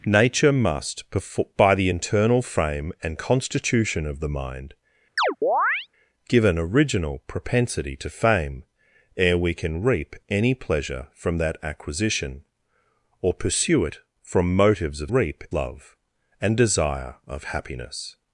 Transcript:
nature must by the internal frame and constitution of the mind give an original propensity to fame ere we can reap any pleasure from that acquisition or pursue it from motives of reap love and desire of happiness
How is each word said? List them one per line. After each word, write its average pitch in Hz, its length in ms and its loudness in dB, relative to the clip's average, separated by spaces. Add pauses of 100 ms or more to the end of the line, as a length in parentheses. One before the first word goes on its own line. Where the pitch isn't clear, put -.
nature 117 460 4
must 95 520 -2 (540)
by 98 180 8
the 95 140 2
internal 107 540 2
frame 76 500 -2 (100)
and 80 160 -6
constitution 120 880 0
of 71 140 -8
the 76 100 -4
mind 67 440 -8 (1500)
give 117 160 4
an 85 140 2
original 85 680 0
propensity 85 720 -4
to - 140 -12
fame 80 540 0 (520)
ere 87 220 4
we 87 160 0
can 82 280 -4
reap 110 320 0 (140)
any 110 240 2
pleasure 71 640 -4
from 85 240 -2
that 80 240 -2
acquisition 73 800 -6 (800)
or 92 120 2
pursue 104 520 0
it 73 140 -6 (220)
from 90 340 0
motives 90 460 2
of 76 120 -6
reap 107 420 -2
love 65 440 -6 (440)
and 107 160 2
desire 73 600 0 (100)
of 71 180 -10
happiness - 720 -10 (180)